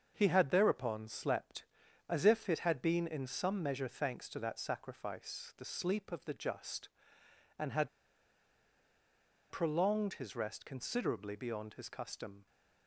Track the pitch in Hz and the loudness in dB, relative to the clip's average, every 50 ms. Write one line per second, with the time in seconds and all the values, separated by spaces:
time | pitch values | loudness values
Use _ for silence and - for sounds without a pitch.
0 | _ _ _ - 208 175 156 190 170 135 175 185 214 202 147 - 131 117 110 107 | _ _ _ 4 4 6 8 6 6 6 6 6 6 6 4 2 0 -2 -2 -2
1 | 110 110 - - - 147 127 110 - _ - - - _ _ _ - - - _ | -6 -8 -10 -4 2 2 2 2 0 _ -16 -16 -16 _ _ _ -20 -20 -20 _
2 | _ - 175 147 147 208 226 - - - 165 - - 175 156 131 147 160 170 170 | _ -2 0 6 6 6 6 6 2 -2 -2 2 2 0 0 2 2 2 2 2
3 | 170 165 160 143 131 123 - - - 185 208 202 165 143 135 127 135 123 - - | 0 -2 -2 -4 -4 -4 -4 -2 -2 0 0 0 0 0 0 -2 -4 -6 -2 -2
4 | 151 135 123 - - - - 123 110 113 - - - - 127 - - - 123 - | -2 -2 -2 -6 -12 -10 -4 -2 0 0 0 -2 -2 -2 -2 -2 -2 -12 -10 -4
5 | - 104 98 90 - - - - - - - - 123 - - - - 175 196 214 | -4 -4 -4 -4 -8 -10 -10 -10 -10 -12 -12 -12 -10 -8 -6 -2 0 2 0 0
6 | _ - 175 156 - - 143 - - 135 101 - - - - - - - _ _ | _ -4 -8 -6 -4 -6 -6 -2 -2 -2 -2 -2 -6 -8 -8 -8 -10 -12 _ _
7 | _ - - - - - - - _ _ _ - 156 139 110 151 151 - _ _ | _ -20 -20 -20 -20 -20 -20 -20 _ _ _ -4 -4 0 2 0 0 0 _ _
8 | _ _ _ _ _ _ _ _ _ _ _ _ _ _ _ _ _ _ _ _ | _ _ _ _ _ _ _ _ _ _ _ _ _ _ _ _ _ _ _ _
9 | _ _ _ _ _ _ _ _ _ _ - - 175 156 151 165 180 202 214 214 | _ _ _ _ _ _ _ _ _ _ -2 0 0 2 4 4 4 4 4 2
10 | 214 196 - - 135 101 - 120 110 107 - - - - 139 127 - - - 240 | 0 -2 -2 -6 -8 -6 -2 -2 -2 -2 -4 -8 -10 -8 -8 -6 -6 -2 -2 0
11 | 214 156 123 101 101 104 104 104 131 120 113 107 107 110 - - 117 - - - | 0 0 0 0 -4 -6 -6 -4 -4 -4 -2 -4 -4 -8 -10 -10 -12 -10 -8 -8
12 | 120 - - - - 104 98 98 98 _ _ _ _ _ _ _ _ | -8 -8 -8 -8 -8 -10 -10 -14 -20 _ _ _ _ _ _ _ _